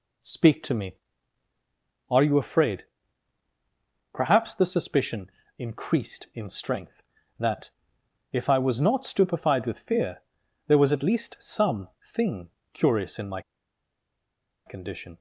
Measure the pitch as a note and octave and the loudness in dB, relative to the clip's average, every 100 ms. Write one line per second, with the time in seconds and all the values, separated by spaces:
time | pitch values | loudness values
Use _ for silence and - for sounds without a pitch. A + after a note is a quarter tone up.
0 | _ _ - - D#3+ - - A#2 F#2+ - | _ _ -8 4 4 4 -4 -4 -4 -12
1 | _ _ _ _ _ _ _ _ _ _ | _ _ _ _ _ _ _ _ _ _
2 | _ B2+ D3 C#3+ - - C#3 F#2+ - _ | _ 4 4 2 2 2 2 -2 -10 _
3 | _ _ _ _ _ _ _ _ _ _ | _ _ _ _ _ _ _ _ _ _
4 | _ - C3 G#3 - - F#3 E3+ - C#3+ | _ -6 2 2 2 -2 0 0 0 -2
5 | - A2 F#2 _ _ - A#2 A2 - D3 | -2 -8 -12 _ _ -10 -10 -10 -2 -2
6 | A#2 - - A#2+ G#2 - - A2+ F2 _ | -2 -12 -10 -10 -8 -8 -4 -6 -6 _
7 | _ _ _ _ A2+ G#2 - _ _ _ | _ _ _ _ -2 -2 -10 _ _ _
8 | _ _ _ B2+ - C3+ C3 A#2 D#3+ C4+ | _ _ _ -4 2 2 2 2 2 0
9 | - - F#3+ F3 D#3 C3+ A#2+ - - A#3 | -2 0 2 2 0 0 -2 -8 -2 -2
10 | G#2 F2+ _ _ _ _ - D3 C#3 D3 | -2 -6 _ _ _ _ 2 4 4 2
11 | F3+ A#3 - - - - G#3 G#2+ F#2 _ | 0 -2 -4 -10 -8 0 0 -2 -8 _
12 | _ - A#3 G2+ E2+ _ _ - D3+ A2 | _ -2 -2 -4 -10 _ _ 0 2 2
13 | F#2 - G2 F#2+ - _ _ _ _ _ | -2 -6 -6 -8 -10 _ _ _ _ _
14 | _ _ _ _ _ _ _ F#2+ F#2 F#2+ | _ _ _ _ _ _ _ -12 -10 -10
15 | - E2 | -12 -16